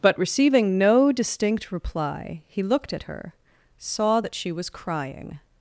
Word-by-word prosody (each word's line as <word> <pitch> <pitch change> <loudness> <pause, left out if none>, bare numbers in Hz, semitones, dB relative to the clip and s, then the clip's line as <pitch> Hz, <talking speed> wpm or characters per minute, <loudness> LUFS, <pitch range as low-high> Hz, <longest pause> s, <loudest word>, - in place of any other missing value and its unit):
But 195 -2 +5
receiving 220 -1 +3
no 240 +8 +6
distinct 225 -4 -2
reply, 165 -2 -7
he 200 - -5
looked 265 +9 -1
at - - -7
her, - - -13 0.4
saw 220 +1 0
that - - -6
she 180 - -5
was 175 +1 -6
crying. 150 -1 -8
200 Hz, 150 wpm, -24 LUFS, 175-230 Hz, 0.4 s, no